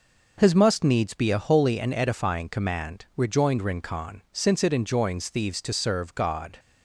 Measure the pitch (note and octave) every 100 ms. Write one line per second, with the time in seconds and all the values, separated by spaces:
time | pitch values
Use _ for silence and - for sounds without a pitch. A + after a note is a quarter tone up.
0 | _ _ _ - G3+ F3 A3 - D3+ A#2+
1 | G#2+ - A2+ G#2 - D#3 C#3 A2 A#2 B2
2 | B2+ A#2 G2 E2+ E2+ - G2 F2 D#2 F2
3 | - - A#2+ C#3 C#3+ B2+ G2 F2 - E2
4 | D#2+ G2 _ - G3+ G3 F3+ C#3 G#2+ B2
5 | G#2 F2+ - B2 G#2 F2+ - A#2 A#2+ F2+
6 | E2+ - F2 D#2+ D#2+ - _ _